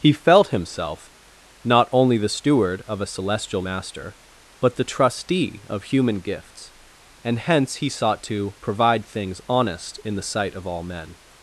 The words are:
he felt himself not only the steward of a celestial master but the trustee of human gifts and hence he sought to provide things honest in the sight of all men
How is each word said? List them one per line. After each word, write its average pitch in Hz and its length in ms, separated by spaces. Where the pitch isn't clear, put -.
he 151 120
felt 185 340
himself 85 640
not 120 280
only 127 260
the 104 100
steward 104 600
of 101 140
a 101 40
celestial 101 560
master 92 560
but 127 160
the 131 80
trustee - 800
of 104 160
human 120 380
gifts - 500
and 120 120
hence 143 380
he 143 140
sought 107 340
to 101 380
provide 113 440
things 95 440
honest 120 560
in 104 100
the 95 80
sight 101 320
of 90 100
all 87 180
men 87 340